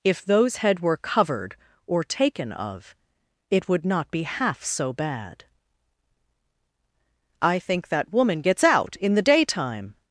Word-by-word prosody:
If 190 Hz, -2 st, +1 dB
those 220 Hz, +5 st, +3 dB
head 200 Hz, -4 st, +1 dB
were 165 Hz, -2 st, 0 dB
covered 145 Hz, -, -1 dB, 0.3 s
or 175 Hz, -1 st, 0 dB
taken 270 Hz, -, -2 dB
of 100 Hz, -3 st, -11 dB, 0.6 s
it 190 Hz, -1 st, +1 dB
would 180 Hz, -2 st, 0 dB
not 185 Hz, -5 st, -1 dB
be 165 Hz, -1 st, -4 dB
half 250 Hz, +8 st, -3 dB
so 130 Hz, -4 st, -3 dB
bad. 130 Hz, -, -7 dB, 2.0 s
I 180 Hz, +2 st, +3 dB
think 180 Hz, -1 st, -4 dB
that 155 Hz, +5 st, -2 dB
woman 220 Hz, -11 st, +2 dB
gets 185 Hz, -, +1 dB
out 330 Hz, -1 st, +5 dB
in 200 Hz, +1 st, 0 dB
the 210 Hz, -, +4 dB
daytime! 130 Hz, -, +2 dB
175 Hz, 140 wpm, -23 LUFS, 145-205 Hz, 2.0 s, out